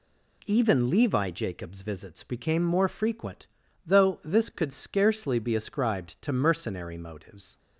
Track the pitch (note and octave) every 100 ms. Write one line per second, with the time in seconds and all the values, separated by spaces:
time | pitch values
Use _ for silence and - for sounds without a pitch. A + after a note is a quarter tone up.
0 | _ _ _ _ - G#3+ A3+ C#3+ A#2+ F#3
1 | A#3+ A#2+ G2 - G#2 F2 F2 F#2+ G2 F#2+
2 | D#2+ - - B2 D#3+ D#3+ E3+ F3 F#3+ -
3 | A3 A#3 G2 - - _ _ _ D#3+ G3
4 | F#3+ E3+ D#3+ G3+ A3+ - D3 - - G3
5 | G#3 G#3+ C#3+ B2 A2+ A2 - - B2 G2
6 | F2 - - B2+ C#3+ D#3+ A#2 F#2+ E2+ E2+
7 | E2 D#2 - G2+ - - _